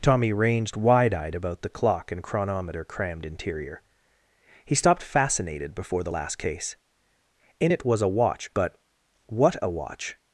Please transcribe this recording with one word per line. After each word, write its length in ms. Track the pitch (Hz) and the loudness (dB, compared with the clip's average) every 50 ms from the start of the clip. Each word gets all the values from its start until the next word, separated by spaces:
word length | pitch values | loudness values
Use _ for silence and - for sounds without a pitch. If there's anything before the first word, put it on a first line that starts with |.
Tommy 320 | - 147 131 123 120 110 104 | 4 4 4 4 2 2 2
ranged 420 | 101 110 117 117 113 113 104 - | 2 2 2 2 0 -2 -4 -4
wide 380 | 107 110 117 123 123 123 117 95 | 2 4 6 6 6 6 4 2
eyed 220 | 82 76 80 80 | -2 -4 -6 -6
about 260 | 90 92 87 90 - | -4 -4 -4 -6 -6
the 80 | - - | -8 -10
clock 420 | _ - - 113 95 82 - - | _ 0 2 2 2 0 -4 -8
and 120 | - 90 - | -10 -10 -8
chronometer 600 | - - 107 101 101 98 95 92 87 80 82 80 | -4 -4 -2 -2 -2 -4 -4 -4 -6 -8 -8 -10
crammed 420 | - - - 101 87 82 80 80 | -8 -6 -6 -4 -4 -6 -8 -8
interior. 580 | 78 80 - - 98 82 78 73 - 78 - _ _ _ _ _ _ _ _ _ _ _ _ _ _ - - _ | -10 -10 -6 -6 -6 -4 -4 -6 -8 -12 -14 _ _ _ _ _ _ _ _ _ _ _ _ _ _ -20 -20 _
He 100 | - 147 | 0 0
stopped 280 | - - 175 180 - - | 4 6 4 4 4 0
fascinated 720 | - - 147 135 139 - - 98 82 76 73 71 71 - | 0 0 2 2 2 0 -2 -2 -6 -6 -8 -8 -8 -8
before 280 | - 95 - 90 87 87 | -10 -6 -2 -2 -2 -2
the 80 | |
last 300 | 85 85 80 73 71 - | -2 -4 -4 -4 -6 -8
case. 380 | - - 87 78 80 - - - _ _ _ _ _ _ _ _ _ _ _ _ _ _ _ _ _ | -4 -4 -4 -4 -4 -8 -10 -12 _ _ _ _ _ _ _ _ _ _ _ _ _ _ _ _ _
In 140 | 160 165 | 2 2
it 140 | 180 - - | 2 2 2
was 160 | 123 117 104 | 0 2 2
a 80 | 107 95 | 2 2
watch... 440 | 95 110 120 98 - - - - _ | 4 4 2 2 2 -2 -10 -4 _
but, 220 | 104 92 82 _ _ _ _ _ _ _ _ _ _ _ | -2 -2 -2 _ _ _ _ _ _ _ _ _ _ _
what 280 | - 110 113 135 - - - - | -8 0 4 4 4 4 0 -4
a 60 | 95 | -2
watch! 480 | 85 80 69 - - - - - - _ _ _ | -2 -4 -6 -8 -10 -12 -12 -12 -12 _ _ _